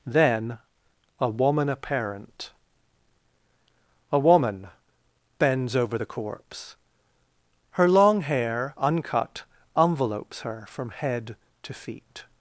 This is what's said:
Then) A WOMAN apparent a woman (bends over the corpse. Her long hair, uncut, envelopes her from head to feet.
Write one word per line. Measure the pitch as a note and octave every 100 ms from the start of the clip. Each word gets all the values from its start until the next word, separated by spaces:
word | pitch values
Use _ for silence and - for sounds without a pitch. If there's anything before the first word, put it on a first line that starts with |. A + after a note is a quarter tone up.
Then) | - C3+ D3 A2+ A2+ A2+ _ _ _ _ _ _
A | B2
WOMAN | A2+ C3 D3+ C#3+
apparent | C3 - C3+ G#2+ G2+ A2 - - _ _ _ _ _ _ _ _ _ _ _ _ _ _ _ _
a | C#3+
woman | D3 F3 A#2+ G2 G2 _ _ _ _ _ _ _
(bends | D3 C3 B2+
over | B2+ A#2+
the | A2+ A2
corpse. | - G#2+ - _ - - - _ _ _ _ _ _ _ _ _
Her | - F3+
long | F#3+ G3+ G#3+
hair, | C#3+ C3+ A#2 A#2 C3 -
uncut, | C#3+ E3 - B2 A2+ - - _ _ -
envelopes | E3+ D#3+ A#2+ G#2 - -
her | A#2+ A2 G#2+
from | - A#2+
head | - C#3+ A#2+ A2+ A2 _ _
to | -
feet. | C3 - - _ - - _